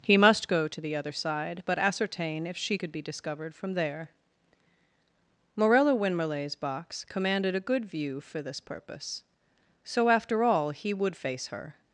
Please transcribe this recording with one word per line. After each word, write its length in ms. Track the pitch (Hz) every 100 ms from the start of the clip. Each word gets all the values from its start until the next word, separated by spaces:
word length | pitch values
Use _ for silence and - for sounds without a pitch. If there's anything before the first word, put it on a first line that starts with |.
He 140 | - 196
must 300 | 208 214 -
go 200 | 170 156
to 140 | -
the 140 | 156
other 160 | 151 143
side 520 | 147 160 151 160 175
but 140 | - 180
ascertain 680 | 196 190 208 - 165 156 170
if 100 | 185
she 200 | -
could 180 | 196 170
be 100 | 156
discovered 520 | 147 - 160 147 160
from 200 | - 190
there. 360 | 180 156 151 165 _ _ _ _ _ _ _ _ _ _ _ _ _ _
Morella 400 | - 214 247 294
Winmarleigh's 600 | 254 202 175 160 147 143
box 500 | - 143 135 165 -
commanded 500 | - 196 190 196 190
a 60 | 185
good 260 | 190 254 214
view 340 | 156 147 135
for 220 | - 160
this 180 | 139 135
purpose, 600 | - 160 - 147 - - _ _ _ _ _ _
so 280 | - - 233
after 320 | 226 - 220
all 280 | 240 180 147
he 220 | 143 208
would 240 | 202 196
face 320 | 165 135 131 -
her. 300 | 101 156 - _